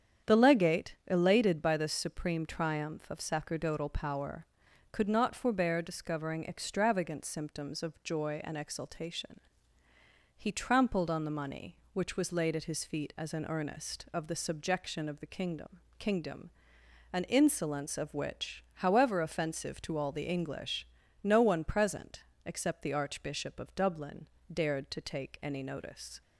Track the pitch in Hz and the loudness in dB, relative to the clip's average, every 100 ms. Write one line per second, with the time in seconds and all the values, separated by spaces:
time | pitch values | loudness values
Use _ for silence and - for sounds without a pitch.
0 | _ _ - 220 254 262 170 165 - - | _ _ 4 8 10 10 6 2 -2 -16
1 | - 180 175 214 214 160 160 156 156 - | 0 4 8 8 6 2 2 2 0 -2
2 | 170 - 180 165 156 - 165 151 151 160 | -4 -4 -2 -2 -4 -2 0 0 -4 -8
3 | - - - 156 - 160 160 151 147 - | -10 -10 -4 -4 -2 -2 -2 -2 -2 -2
4 | 151 139 143 - - _ _ - _ - | -2 -4 -4 -8 -14 _ _ -20 _ -2
5 | 202 220 247 - 247 190 170 170 170 - | 2 4 2 2 0 2 2 2 -2 -8
6 | - 160 160 160 - - - 196 220 190 | -4 -4 -2 -4 -6 -8 -4 2 4 2
7 | 165 151 - - 151 - 143 160 165 - | 0 -6 -6 -6 -6 -6 -8 -6 -8 -8
8 | - 160 151 151 - 151 151 - - - | -4 -2 -2 -4 -6 -8 -8 -8 -10 -8
9 | 170 - - - _ _ _ _ _ _ | -8 -8 -12 -18 _ _ _ _ _ _
10 | _ _ _ _ 208 - - 254 247 196 | _ _ _ _ -4 -4 2 4 4 2
11 | 165 160 151 151 139 139 - - _ 190 | 0 -2 -2 -4 -6 -8 -14 -16 _ -4
12 | 175 - 180 175 165 156 160 151 - 156 | -2 -2 -2 0 0 0 -4 -6 -4 -6
13 | 147 - 160 165 - 160 147 - - - | -6 -8 -6 -6 -4 -4 -4 -8 -10 -12
14 | - 170 156 160 - 160 185 180 - - | -6 -6 -4 -6 -4 -4 -2 -2 -2 -6
15 | 151 147 - - 180 160 - - _ _ | -6 -6 -12 -6 -4 -4 -10 -20 _ _
16 | 214 190 147 143 170 _ _ - - - | -2 -2 -4 -10 -16 _ _ -20 -20 -20
17 | - 180 175 254 294 - 156 143 143 - | -6 -6 2 6 6 4 -2 -4 -4 -6
18 | 147 143 143 - - - _ - 185 214 | -4 -4 -4 -6 -10 -10 _ 0 4 6
19 | 269 185 160 - 160 - 147 - - 156 | 6 4 -2 -2 -2 -2 -6 -8 -4 -2
20 | 143 147 143 180 160 - - - - _ | -2 -2 -2 -2 -2 -4 -6 -6 -8 _
21 | _ _ 202 214 233 165 156 208 208 - | _ _ 4 6 8 4 0 2 2 0
22 | - - - _ - - 175 - - 143 | -12 -20 -20 _ -10 -4 -4 -2 -2 -2
23 | 143 - 147 147 - - - - 190 160 | -2 -6 -6 -6 -8 -10 -8 0 0 0
24 | 143 - - _ _ 170 151 139 139 - | -10 -12 -16 _ _ 0 0 0 -4 -10
25 | - 147 135 - 147 139 135 139 - - | -6 -6 -8 -8 -6 -6 -6 -8 -10 -12
26 | - - _ | -14 -14 _